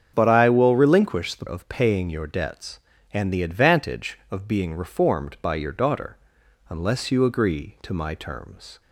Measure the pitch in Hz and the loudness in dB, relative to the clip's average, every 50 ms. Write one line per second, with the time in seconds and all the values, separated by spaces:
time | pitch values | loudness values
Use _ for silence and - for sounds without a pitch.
0 | _ _ _ 117 110 113 113 117 120 120 120 123 123 123 123 123 143 143 165 196 | _ _ _ 2 4 6 6 6 6 6 6 6 4 4 6 4 4 6 6 4
1 | 214 - - 87 85 - - _ - - 80 90 - _ - - 127 113 104 95 | 4 2 -2 -6 -6 -6 -10 _ -10 -10 -10 -12 -12 _ -4 0 0 2 2 0
2 | 90 87 80 80 78 78 - 92 80 - - _ - - - _ _ _ _ _ | -2 -4 -6 -6 -8 -6 -6 -6 -6 -6 -8 _ -18 -18 -18 _ _ _ _ _
3 | _ _ - 104 104 95 92 90 87 82 82 95 131 160 175 156 - - 62 58 | _ _ -4 -4 -2 -2 -2 -2 -2 -4 0 2 4 4 4 4 0 -4 -10 -8
4 | - - - _ _ _ 101 98 98 107 113 101 92 82 80 85 90 - - - | -10 -14 -14 _ _ _ -10 -10 -4 -2 -2 -2 -2 -4 -6 -8 -8 -8 -2 0
5 | 180 160 104 76 69 69 - - - 87 78 78 71 69 71 - 120 143 139 - | 2 2 2 0 -4 -8 -12 -6 -4 -4 -4 -2 -4 -6 -4 -2 -2 -2 -2 -4
6 | - - - _ _ _ _ _ _ _ _ _ _ _ - 80 85 98 123 - | -8 -14 -16 _ _ _ _ _ _ _ _ _ _ _ -8 -4 -2 -2 -2 -2
7 | - - 135 127 127 123 120 - 113 98 82 73 73 - - _ - - 98 85 | -4 -2 0 2 2 2 2 0 0 0 0 -4 -8 -12 -18 _ -10 -8 -6 -4
8 | 78 76 78 - - - 69 - - - - - - - - _ _ _ | -4 -6 -8 -8 -10 -12 -12 -12 -14 -18 -20 -20 -20 -20 -20 _ _ _